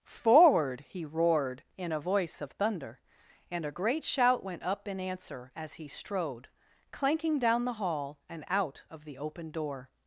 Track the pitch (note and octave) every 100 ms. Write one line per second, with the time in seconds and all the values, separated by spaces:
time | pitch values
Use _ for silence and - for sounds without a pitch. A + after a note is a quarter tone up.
0 | - - A3+ B3+ E4+ F#3+ C#3 B2+ - F#3
1 | D3+ D#3+ E3+ D#3+ C3 B2+ _ - F3 D#3
2 | D#3+ G3 E3+ - C#3+ - G#3 F#3+ B2+ B2
3 | _ _ - - _ F3 D#3 D#3 G#3 D#4
4 | - - B3 B3+ F#3+ F3+ F3 G3+ G#3 F#3+
5 | F#3 F#3 - C3 B2+ - D#3 - D3+ -
6 | - G3 D#3+ A#2+ C3 _ _ _ _ -
7 | C#4 D#4 E4 D4+ A#3 A#3+ A#3+ G#3+ F#3+ D3+
8 | C#3 D3+ - E3 - F#3+ D#3 - - D#3
9 | D3+ B2+ D3+ E3 D#3+ D#3 D3+ C3+ B2+ _